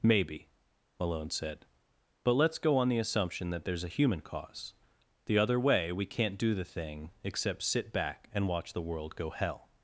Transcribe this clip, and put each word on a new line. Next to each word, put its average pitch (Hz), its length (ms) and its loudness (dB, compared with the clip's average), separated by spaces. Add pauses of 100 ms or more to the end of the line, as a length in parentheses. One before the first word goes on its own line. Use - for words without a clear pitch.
"Maybe," 95 460 4 (500)
Malone 82 300 -2
said. 78 360 -8 (580)
"But 123 100 4
let's 151 260 2
go 151 180 2
on 127 120 4
the 120 100 2
assumption 92 500 -2
that 87 160 -4
there's 87 180 -2
a 87 60 -6
human 113 340 2
cause. - 520 -10 (520)
The 107 120 2
other 117 220 4
way, 101 320 2
we 95 140 -2
can't 101 320 -2
do 113 160 2
the 92 120 -2
thing 78 460 -8 (120)
except - 400 -4
sit 110 300 -4
back 78 400 -4
and 101 140 2
watch 87 260 -4
the 87 80 -4
world 80 340 -6
go 80 140 -4
hell." - 400 -6 (140)